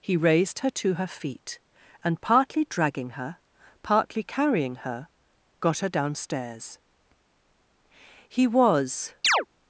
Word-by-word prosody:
He 185 -3 0
raised 170 +3 +3
her 265 -1 0
to 190 -6 -1
her 185 +2 -3
feet 145 -7 -10 0.4
and 170 -1 -1
partly 270 +6 +3
dragging 145 - -2
her, 135 +7 -9 0.5
partly 220 +1 +1
carrying 205 - -1
her, 125 +3 -8 0.5
got 165 -2 +1
her 195 -1 -2
downstairs. 130 -6 -5 1.5
He 255 0 +3
was 220 - +3
170 Hz, 110 wpm, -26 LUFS, 140-220 Hz, 1.5 s, raised